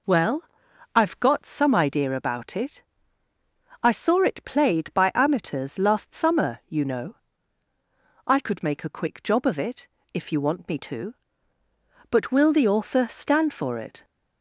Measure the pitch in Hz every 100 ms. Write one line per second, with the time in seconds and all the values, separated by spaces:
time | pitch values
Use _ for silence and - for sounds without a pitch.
0 | - 175 175 302 _ _ _ _ - -
1 | 208 - 247 285 - - 285 208 147 147
2 | 135 131 131 120 117 - 269 - _ _
3 | _ _ _ _ _ _ _ - 240 -
4 | - 359 370 - - 277 285 165 - -
5 | 190 - 294 277 - 135 139 - 202 208
6 | - - 320 339 151 117 _ 151 135 127
7 | 143 - _ _ _ _ _ _ _ _
8 | _ _ - 269 - 196 160 147 156 -
9 | 160 - - 220 269 147 175 - - _
10 | _ - - 151 143 160 - 143 - 120
11 | 180 - _ _ _ _ _ _ _ _
12 | _ 226 - 262 302 302 226 208 - 254
13 | 233 - - 294 311 - 131 117 110 -
14 | _ _ _ _